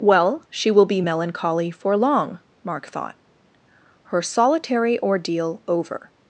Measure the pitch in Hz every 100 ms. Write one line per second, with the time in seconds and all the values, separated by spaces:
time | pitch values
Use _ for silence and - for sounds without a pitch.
0 | 208 185 175 302 _ - 220 208 196 196
1 | 170 165 170 170 170 165 170 170 196 202
2 | 254 269 151 180 _ _ 180 151 - -
3 | - - _ _ _ _ _ _ _ _
4 | - 180 170 - 240 320 - 240 233 240
5 | 202 190 165 170 165 165 - 175 160 -
6 | - _